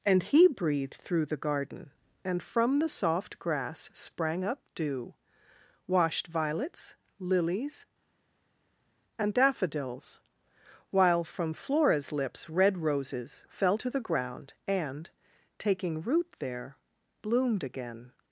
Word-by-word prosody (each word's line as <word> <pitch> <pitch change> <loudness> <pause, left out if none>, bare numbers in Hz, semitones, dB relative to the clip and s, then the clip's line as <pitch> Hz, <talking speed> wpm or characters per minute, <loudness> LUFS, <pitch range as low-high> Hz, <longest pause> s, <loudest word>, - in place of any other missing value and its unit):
And 190 -3 +5
he 300 - +9
breathed 150 - -2
through 165 -3 -1
the 155 - -2
garden, 145 -1 -3 0.3
and 180 -1 -1
from 240 +8 +2
the 320 +1 +2
soft 175 - -1
grass 155 -2 -3
sprang 165 +2 -2
up 240 +9 -2
dew 140 -6 -4 0.7
washed 180 -2 +2
Violets, 165 - -3 0.2
Lilies, 185 - -1 1.3
and 210 -2 0
Daffodils; 160 - +1 0.7
while 180 -3 +5
from 165 -1 -4
Flora's 275 - +2
lips 140 -3 -2
Red 190 +4 +4
Roses 140 -5 -2
fell 195 +2 +2
to 250 +3 -3
the 270 0 -1
ground, 135 - -3 0.2
and, 160 -5 -2 0.5
taking 185 -6 -1
root 330 - 0
there, 125 +2 -6 0.5
bloomed 230 - +1
again. 125 -2 -8
170 Hz, 115 wpm, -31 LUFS, 145-210 Hz, 1.3 s, he